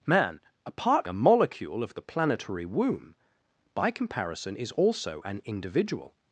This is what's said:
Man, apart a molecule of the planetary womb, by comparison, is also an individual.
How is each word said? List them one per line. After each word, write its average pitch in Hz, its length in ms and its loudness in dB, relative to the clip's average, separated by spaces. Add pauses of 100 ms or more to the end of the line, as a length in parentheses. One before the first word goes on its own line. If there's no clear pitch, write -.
Man, 139 340 4 (260)
apart - 420 0
a 90 60 -4
molecule 117 720 4
of - 100 -8
the - 80 -10
planetary 110 640 -2
womb, 98 500 -2 (580)
by 214 180 0
comparison, 95 640 -4
is 120 180 -8
also 156 520 0
an 98 220 -6
individual. 95 680 -4 (180)